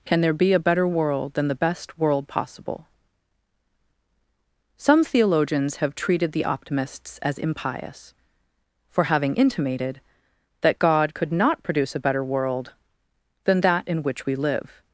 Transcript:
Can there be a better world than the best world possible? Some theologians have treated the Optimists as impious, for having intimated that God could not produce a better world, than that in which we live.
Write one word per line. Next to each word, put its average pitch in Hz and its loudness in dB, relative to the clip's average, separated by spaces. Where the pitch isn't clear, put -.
Can 170 2
there 165 2
be 180 2
a 180 4
better 180 2
world 147 -2
than 147 0
the 143 -2
best - -4
world 143 0
possible? - -8
Some 311 4
theologians 156 2
have 143 -2
treated 170 0
the 151 -2
Optimists - -6
as 143 -4
impious, - -8
for 170 0
having 143 0
intimated 135 0
that - 2
God 156 2
could 151 -4
not 208 0
produce 147 -2
a 139 -4
better 135 -2
world, 131 -4
than 190 4
that 175 2
in 160 -2
which 135 -4
we 135 -2
live. 139 -4